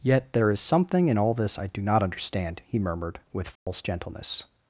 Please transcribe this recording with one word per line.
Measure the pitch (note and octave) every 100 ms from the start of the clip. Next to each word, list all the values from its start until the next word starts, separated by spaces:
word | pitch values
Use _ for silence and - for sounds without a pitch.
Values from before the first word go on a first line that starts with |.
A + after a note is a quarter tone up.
"Yet | B2+ C3 -
there | A#2 A2
is | G#2
something | - E3 F3+ F#3 F3
in | G#2+
all | G#2+
this | A#2 G#2+ -
I | G2
do | -
not | G2 G#2+
understand," | F#2+ - - G2+ F2 E2+
he | _ A#2
murmured, | F#2+ E2+ E2+ - _
with | G2 F2
false | - - F2+
gentleness. | - F2 - D#2+ - - - _